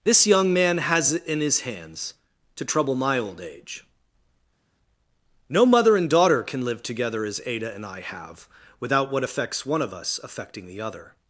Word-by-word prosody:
This 225 0 +9
young 190 -3 +4
man 180 -1 +2
has 165 -2 +2
it 170 - -5
in 155 -1 -4
his 150 -2 +2
hands 85 -11 -10 0.4
to - - -9
trouble 145 -4 -1
my 130 0 -1
old 100 -7 -9
age. 90 - -14 1.6
No 195 - +4
mother 235 -3 +5
and 175 -5 -1
daughter 170 +3 +4
can 130 -4 -7
live 120 -1 -6
together 115 -2 -5
as 105 -1 -6
Ada 115 -2 -6
and 105 +1 -13
I 95 -2 -13
have - - -14 0.3
without 135 +2 -1
what 135 -1 -3
affects 125 - -4
one - - -2
of - - -7
us - - -4
affecting - - -13
the 95 +4 -14
other. 110 0 -12
135 Hz, 180 wpm, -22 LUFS, 115-170 Hz, 1.6 s, This